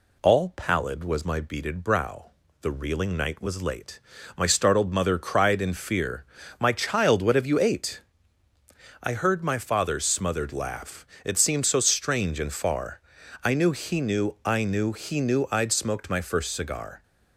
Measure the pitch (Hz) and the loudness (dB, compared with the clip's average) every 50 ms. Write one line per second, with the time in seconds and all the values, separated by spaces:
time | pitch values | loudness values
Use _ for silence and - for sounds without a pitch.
0 | _ _ _ _ - 92 113 143 180 185 - - - - 87 82 65 69 69 73 | _ _ _ _ 6 6 6 6 4 -2 -8 -8 0 0 2 2 2 -2 -6 -6
1 | 85 87 80 73 78 87 80 78 76 76 - 73 71 80 76 90 90 110 107 90 | -4 -2 -2 -2 -2 -2 -4 -4 -4 -6 -8 -6 -6 -6 -8 -4 0 0 0 0
2 | 69 53 50 - - - _ _ _ _ _ _ - 78 71 69 69 73 78 80 | 0 -4 -10 -14 -18 -20 _ _ _ _ _ _ -6 -4 -4 -4 -4 -4 -2 -2
3 | 95 101 90 80 73 76 78 - - 98 90 95 90 80 64 58 - - - - | -2 -2 -2 -2 -2 -4 -4 -6 -6 -6 -6 -4 -4 -4 -4 -6 -12 -18 -20 -20
4 | _ - - - - - - - 90 90 - - - 101 98 104 107 92 90 98 | _ -20 -20 -20 -20 -16 -4 -2 2 2 2 4 4 4 4 4 2 2 0 2
5 | 92 95 92 85 - - - 104 98 104 104 98 95 92 87 - - - 113 92 | 2 2 2 0 -2 -2 2 4 4 4 4 2 0 -2 -4 -6 -4 -2 -2 -2
6 | 78 64 62 62 - _ - - - - - _ 117 123 117 - - - - 220 | -2 -2 -6 -10 -14 _ -20 -20 -20 -20 -6 _ 0 0 2 0 -4 -2 0 2
7 | 226 165 117 95 92 110 120 135 127 135 147 - 196 226 - 90 - - - - | 4 4 4 6 4 4 4 4 2 2 2 2 4 2 2 -2 -4 -8 -10 -12
8 | _ _ _ _ _ _ _ _ _ _ _ _ _ _ _ _ - - - - | _ _ _ _ _ _ _ _ _ _ _ _ _ _ _ _ -20 -20 -20 -6
9 | - 120 123 113 165 185 190 170 165 156 135 120 - - 113 104 92 82 76 73 | -6 -4 -4 0 0 0 0 2 -2 -2 -4 -4 -2 0 2 2 2 2 0 -2
10 | - - - - 95 87 82 80 73 71 69 69 67 65 62 - - - - - | 0 -2 -2 0 0 -2 0 -2 -4 -4 -4 -6 -4 -4 -6 -8 -10 -14 -16 -18
11 | - _ - - - 101 98 - - - 151 143 135 - - 135 - - - - | -20 _ -20 -8 -6 -4 2 2 2 2 2 0 0 2 2 2 2 2 0 0
12 | - - 139 123 101 82 78 73 76 73 69 - - 87 76 64 64 - - - | -2 -2 0 0 0 -2 -2 -2 -4 -4 -4 -2 -2 0 0 -2 -4 -8 -12 -16
13 | _ _ - - - - - - - 117 131 147 170 175 143 - - - 175 165 | _ _ -20 -20 -20 -20 -20 -4 -2 0 2 4 2 2 2 0 -4 -4 -2 -2
14 | 143 110 101 104 104 104 - _ _ 107 113 113 110 101 98 104 107 110 110 - | 0 2 2 2 0 0 -2 _ _ 0 0 2 2 0 0 0 0 0 -2 -6
15 | - - 156 151 135 120 123 139 135 - - 110 113 110 - - - 113 107 104 | -8 -4 -2 0 2 2 2 2 2 0 0 0 0 0 0 -2 0 -2 -4 -4
16 | - - 95 90 85 - - 85 80 - - - 80 - 67 58 55 50 - - | -2 -2 -2 -2 -2 -2 -2 -2 -2 -2 -6 -6 -6 -6 -6 -8 -8 -12 -14 -18
17 | _ _ _ _ _ _ _ | _ _ _ _ _ _ _